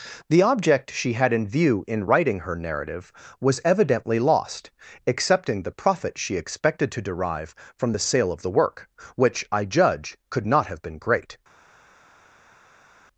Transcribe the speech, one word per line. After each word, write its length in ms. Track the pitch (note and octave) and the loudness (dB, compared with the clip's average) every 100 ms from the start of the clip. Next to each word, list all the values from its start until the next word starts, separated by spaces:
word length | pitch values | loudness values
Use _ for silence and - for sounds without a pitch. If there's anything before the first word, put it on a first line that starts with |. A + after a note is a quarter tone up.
| - - - | -18 -20 2
The 100 | D#3+ | 4
object 480 | G3+ B3+ D#3+ C3+ - | 4 2 4 2 2
she 240 | - C3 | -4 -2
had 180 | A2+ B2+ | 2 2
in 160 | A#2 G#2 | 2 0
view 360 | C3 E3 G#2 - | 2 2 2 0
in 180 | A2 | -4
writing 360 | G2 C#3 D3 G2 | 2 2 2 -2
her 160 | F2 E2+ | -6 -6
narrative 560 | E2 D2 D2+ E2+ - - - - | -4 -6 -6 -10 -12 -20 -20 -2
was 180 | C3 C3 E3 | 0 0 0
evidently 520 | F#3 E3 A2+ A2 A2+ | 2 2 0 0 0
lost, 520 | C3+ C#3+ - - - _ - - - | 2 2 0 -14 -18 _ -20 -6 -4
excepting 580 | B2+ - F#3 D3+ G#2 | -2 2 0 2 -4
the 120 | F#2+ - | -6 0
profit 420 | G3 F#3 - - | 0 0 -6 -8
she 200 | - F#2 | -6 -6
expected 520 | - - D3+ - C3+ | -6 -2 -2 0 -4
to 160 | - F#2+ | -4 -8
derive 460 | F2 F2+ D#2 D#2+ - - _ | -4 -4 -4 -10 -16 -20 _
from 160 | B2 | -4
the 80 | G#2+ | -2
sale 340 | - C3+ F#2+ | 0 0 0
of 100 | E2 | -2
the 120 | F#2 | -2
work, 340 | G#2+ D3 - - _ - - | 0 0 -4 -20 _ -14 2
which 280 | B2 - - | 2 2 -4
I 140 | G#2 | -4
judge 520 | G2+ C#3 E3+ D#2 D2+ - _ | 0 2 2 0 -10 -20 _
could 160 | B2+ | -6
not 220 | G2+ C#3+ G#2 | 0 0 0
have 160 | E2 | -10
been 160 | E2 D#2+ | -12 -8
great. 400 | - A2+ - - _ _ _ _ _ _ _ _ _ _ _ _ _ _ _ _ _ | -2 -2 -2 -20 _ _ _ _ _ _ _ _ _ _ _ _ _ _ _ _ _